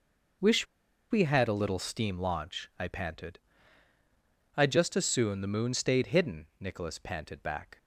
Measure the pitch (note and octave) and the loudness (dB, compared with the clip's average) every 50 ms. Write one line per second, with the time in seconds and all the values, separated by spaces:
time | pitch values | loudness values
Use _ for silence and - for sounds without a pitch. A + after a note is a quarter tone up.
0 | _ _ _ _ _ _ _ _ F#3 G#3 A3+ - - _ _ _ _ _ _ _ | _ _ _ _ _ _ _ _ 4 4 4 4 0 _ _ _ _ _ _ _
1 | _ _ - G#3+ F3+ C#3 D3 C3+ A#2+ A2+ G#2 G#2 G#2 F#2+ F#2+ F2+ - - - - | _ _ 2 2 4 4 6 4 4 4 2 0 0 0 -2 -4 -4 -6 -4 -2
2 | A2+ G#2 F#2 F2 F#2 F#2 F2 D#2 D2+ D#2 - - - - _ - F#2 F2 - F#2 | -2 -2 -2 -2 -2 -2 -2 -2 -4 -8 -10 -12 -12 -14 _ -8 -8 -8 -6 -6
3 | F#2 E2 D#2+ - - E2+ - - _ _ _ _ _ _ _ _ _ _ _ _ | -6 -6 -6 -8 -14 -14 -14 -16 _ _ _ _ _ _ _ _ _ _ _ _
4 | _ _ _ _ _ _ _ _ _ _ _ - C#3+ C#3 - E3 E3+ - - G3 | _ _ _ _ _ _ _ _ _ _ _ 2 2 4 4 2 2 2 0 -2
5 | - - - C3 A#2 G#2 G2+ G2 G2 G2 G2+ G#2+ A#2 B2 B2+ - - - C3 C3 | 0 0 2 2 2 2 0 -2 -2 -2 0 0 0 -2 -2 -2 0 2 2 2
6 | B2 - B2 F3+ F#3+ A#2 E2+ D#2 D#2 _ _ _ F#2 F#2+ - - F2 D#2+ - - | 0 4 2 2 2 2 -6 -10 -14 _ _ _ -10 -10 -6 -6 -8 -6 -8 -10
7 | _ - F#2 D#2+ D#2 - D#2+ C#2+ _ D#2+ D2+ D#2 F2 _ - _ _ | _ -8 -8 -8 -8 -10 -14 -8 _ -6 -6 -6 -8 _ -20 _ _